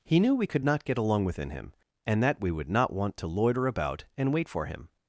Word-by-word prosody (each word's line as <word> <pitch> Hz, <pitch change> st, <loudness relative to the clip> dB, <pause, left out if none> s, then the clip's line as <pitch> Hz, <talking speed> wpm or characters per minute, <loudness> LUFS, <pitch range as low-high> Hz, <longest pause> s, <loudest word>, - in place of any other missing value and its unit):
He 165 Hz, +1 st, +5 dB
knew 250 Hz, +8 st, +5 dB
we 215 Hz, -7 st, 0 dB
could 150 Hz, -5 st, -1 dB
not 145 Hz, +1 st, +2 dB
get 130 Hz, -3 st, -1 dB
along 110 Hz, -3 st, +2 dB
within 75 Hz, -6 st, -4 dB
him 70 Hz, -2 st, -11 dB, 0.3 s
and 110 Hz, +1 st, +2 dB
that 140 Hz, 0 st, +3 dB
we 95 Hz, -3 st, -1 dB
would 75 Hz, -3 st, -5 dB
not 120 Hz, +7 st, +3 dB
want 100 Hz, +1 st, -3 dB
to -, -, -7 dB
loiter 120 Hz, +9 st, +1 dB
about 75 Hz, -, -2 dB
and 135 Hz, +1 st, +1 dB
wait 165 Hz, +1 st, 0 dB
for -, -, -4 dB
him. -, -, -11 dB
115 Hz, 260 wpm, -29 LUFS, 95-145 Hz, 0.3 s, He